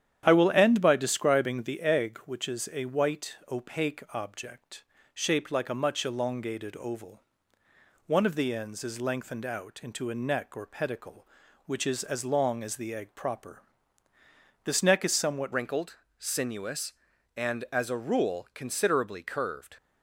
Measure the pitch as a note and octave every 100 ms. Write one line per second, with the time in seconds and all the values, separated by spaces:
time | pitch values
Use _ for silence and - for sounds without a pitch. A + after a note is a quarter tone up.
0 | _ _ - E3+ F3 F#3+ G#3+ A#3 F3 C#3
1 | B2+ - D3+ C#3 B2+ B2+ A#2 C#3+ D#3+ C#3+
2 | A2+ A2+ - B2 - A#2+ - D#3 C3 C3+
3 | D3 D3+ - - - B2+ - D#3+ D#3 D3
4 | - A#2+ G#2 G#2 B2 A#2+ _ - _ _
5 | _ - - D#3 D3 C#3 B2+ B2 D3 C#3
6 | C3 B2 B2 B2 A2+ A2+ G#2+ - A#2+ A#2
7 | F#2+ G#2 _ _ _ _ _ _ _ _
8 | - D#3+ G#3 D3+ C3 A2+ G#2+ G#2+ B2 A#2
9 | B2+ B2+ - A#2 B2 A2+ F#2+ - C3 -
10 | B2 A#2 B2+ C3+ - - G#2 - C#3+ A#2
11 | - - _ - - _ - C3+ C#3 B2+
12 | - C3 B2+ C#3+ C3+ A#2 A2 G#2+ A2+ A2
13 | G2+ - C#3 A#2 F2+ - _ _ _ _
14 | _ _ - _ _ _ - C#3 F#3 F#3+
15 | F#3 - D#3 C#3+ C3+ B2+ A#2+ C#3+ E3+ -
16 | _ _ - - B2 G#2+ G2 D3 - _
17 | _ _ _ - A#2+ A#2 A2+ B2+ A#2+ A#2+
18 | B2 B3+ A#2 F2 - - B2+ - G3+ D3
19 | G#2+ F#2+ - D3+ A#2 C#2+ - - _ _